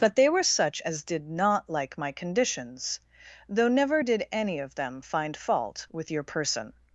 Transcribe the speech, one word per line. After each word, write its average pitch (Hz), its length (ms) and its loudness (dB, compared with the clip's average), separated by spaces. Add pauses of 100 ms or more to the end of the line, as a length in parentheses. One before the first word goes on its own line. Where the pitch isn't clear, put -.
But 214 140 4
they 262 140 8
were 359 120 4
such - 400 2
as 160 220 -4
did 156 260 -4
not 190 400 2
like 147 260 -2
my 143 160 -4
conditions, 175 880 -4 (480)
though 226 200 2
never 277 340 4
did 233 320 0
any 208 280 -2
of 135 140 -8
them 131 280 -6
find 156 360 -2
fault 127 540 -2
with 160 220 -8
your 151 100 0
person. - 520 -4 (200)